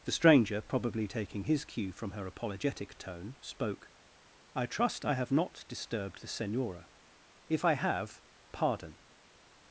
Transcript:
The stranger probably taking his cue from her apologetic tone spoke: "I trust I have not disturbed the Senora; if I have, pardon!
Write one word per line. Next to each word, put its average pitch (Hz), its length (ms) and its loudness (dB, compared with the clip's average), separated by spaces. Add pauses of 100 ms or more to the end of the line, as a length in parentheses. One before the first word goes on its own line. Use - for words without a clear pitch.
The - 80 -2
stranger 113 500 8
probably 110 460 -2
taking 104 360 -4
his 143 200 2
cue 98 280 -4
from 101 200 -6
her 101 140 -6
apologetic 101 720 -4
tone 92 420 -10
spoke: - 520 -6 (640)
"I 127 100 -2
trust - 400 -2
I - 80 0
have 127 180 0
not - 380 0
disturbed 104 540 -6
the 107 60 -12
Senora; 104 600 -4 (640)
if 160 160 2
I 160 80 6
have, 120 480 -2 (280)
pardon! 104 460 0 (760)